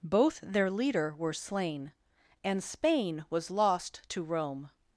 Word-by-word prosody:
Both 220 Hz, -, +4 dB
their 195 Hz, -1 st, +2 dB
leader 195 Hz, -, +1 dB
were 160 Hz, 0 st, -2 dB
slain, 160 Hz, -4 st, -4 dB, 0.5 s
and 195 Hz, -1 st, 0 dB
Spain 205 Hz, -, +1 dB
was 165 Hz, +1 st, -2 dB
lost 190 Hz, -2 st, +2 dB
to 185 Hz, -, -3 dB
Rome. 150 Hz, -4 st, -4 dB
180 Hz, 135 wpm, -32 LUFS, 155-200 Hz, 0.5 s, Both